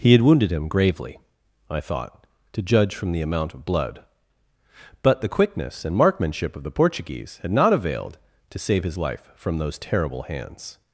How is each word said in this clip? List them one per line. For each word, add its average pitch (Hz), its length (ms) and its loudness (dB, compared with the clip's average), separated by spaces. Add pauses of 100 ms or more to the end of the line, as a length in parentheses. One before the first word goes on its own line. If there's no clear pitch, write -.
He 120 120 8
had 117 100 8
wounded 131 280 6
him 78 160 -2
gravely, 92 520 0 (500)
I 78 100 -4
thought, - 460 -8 (280)
to 107 100 -6
judge 104 320 2
from 95 160 -4
the 85 100 -2
amount 80 320 -2
of 65 120 -20
blood 76 360 -2 (1000)
but 131 180 2
the 107 80 -4
quickness - 560 -4
and 80 100 -2
markmanship 95 600 0
of 71 80 -12
the 73 80 -8
Portuguese 78 720 -4
had 85 80 -4
not 151 200 2
availed 78 460 -4 (320)
to - 80 -12
save 95 260 0
his 85 140 -4
life 73 380 -6
from 82 240 -4
those 76 200 -4
terrible 69 440 -2
hands. - 580 -12 (140)